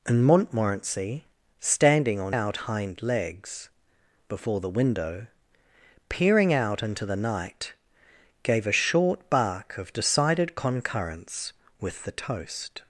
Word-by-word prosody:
And 120 0 +4
Montmorency, 115 - +2 0.3
standing 145 -8 +5
on 95 0 -5
out 105 -2 -2
hind 105 -5 -5
legs, 110 -5 -4 0.6
before 105 -3 -3
the 95 0 -6
window, 110 -4 -1 0.8
peering 190 -1 +5
out 115 -5 0
into 105 0 -5
the 100 -1 -3
night, 110 0 -5 0.7
gave 110 -2 +1
a - - 0
short 175 - +3
bark - - 0
of - - -10
decided 165 +3 +3
concurrence 110 - -5 0.3
with - - -7
the - - -8
toast. - - -8
115 Hz, 115 wpm, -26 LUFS, 100-145 Hz, 0.8 s, standing